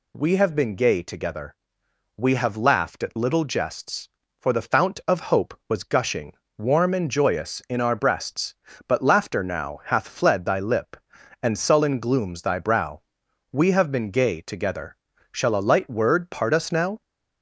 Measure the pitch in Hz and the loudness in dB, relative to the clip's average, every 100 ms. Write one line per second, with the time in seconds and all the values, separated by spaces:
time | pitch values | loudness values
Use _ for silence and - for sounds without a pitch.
0 | _ 117 151 190 196 151 120 95 123 95 | _ -4 0 2 2 2 -2 2 4 2
1 | - 92 87 76 73 _ _ _ _ _ | -2 -6 -6 -6 -12 _ _ _ _ _
2 | _ - 127 127 120 104 123 110 82 - | _ -2 0 2 0 2 2 2 0 -6
3 | 101 113 123 165 151 113 80 - - - | -6 -2 0 0 0 -2 -4 -6 -12 -12
4 | - _ _ _ 131 117 - 131 190 - | -14 _ _ _ 0 0 2 2 2 -2
5 | - 180 - 131 90 - _ 107 - 135 | -2 -2 2 0 0 -10 _ -6 0 -2
6 | 120 92 73 _ _ - 107 151 180 185 | 0 -6 -8 _ _ -8 0 2 2 -2
7 | 165 139 139 80 80 - - 123 120 113 | -2 0 2 0 -6 -12 -6 -2 -2 0
8 | 135 95 - - - _ - - - 127 | 0 0 -6 -10 -10 _ -20 -20 -2 2
9 | 131 196 - 113 92 85 71 76 - 117 | 4 2 2 -4 -2 -4 -6 -10 -2 -2
10 | - - 175 101 87 98 101 113 - - | -2 2 2 2 0 -2 0 -2 -2 -20
11 | _ - - - 120 107 - 151 147 131 | _ -20 -20 -4 -2 -2 4 4 4 0
12 | 117 135 95 85 95 90 92 110 78 69 | 0 0 -2 -4 -4 -2 2 2 0 -8
13 | _ _ _ _ _ 131 180 190 165 131 | _ _ _ _ _ 0 2 4 2 0
14 | 107 127 123 80 - 95 98 80 76 _ | 0 2 2 0 -8 -4 -4 -4 -10 _
15 | _ _ _ - 123 104 101 165 - 110 | _ _ _ -2 0 0 2 2 0 0
16 | 113 170 175 - 113 160 - 165 180 220 | 2 2 -2 -4 0 0 0 -2 -2 -6
17 | _ _ _ _ | _ _ _ _